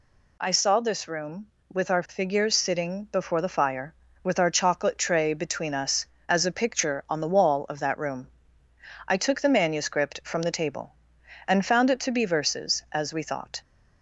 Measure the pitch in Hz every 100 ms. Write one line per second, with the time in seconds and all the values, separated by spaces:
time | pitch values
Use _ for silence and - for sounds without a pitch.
0 | _ _ _ _ 190 185 208 208 233 190
1 | - 160 151 170 214 _ _ 185 180 180
2 | 170 - 190 202 214 - - 175 170 190
3 | 208 190 - 170 180 - 139 131 143 _
4 | _ _ 185 180 175 - 185 170 202 -
5 | - 170 156 151 165 - 156 139 135 -
6 | - _ - 170 180 - 233 - 156 139
7 | - 156 160 190 170 143 - 143 143 -
8 | 147 131 131 _ _ _ _ _ - -
9 | - 190 - 269 285 247 165 156 - 147
10 | 143 - - 175 165 165 156 131 117 _
11 | _ _ - - - 196 185 240 254 254
12 | - 240 214 160 139 - - - _ 151
13 | 147 160 151 131 - - _ _ _ _